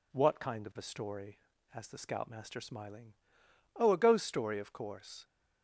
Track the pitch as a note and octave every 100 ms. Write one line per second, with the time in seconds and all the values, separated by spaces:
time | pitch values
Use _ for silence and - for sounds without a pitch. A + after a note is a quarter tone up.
0 | _ C3 D3 - C3+ A2 G#2 - - -
1 | G#2 G2+ G2+ - _ _ _ A#2 G#2+ -
2 | - G#2+ A#2 A2+ G#2+ A#2+ - A2+ G#2 G#2+
3 | A#2 _ _ _ _ _ _ - A#3 F3+
4 | A#3 A3+ - - G#2+ G#2 G2+ - G#2+ G2
5 | - - - _ _ _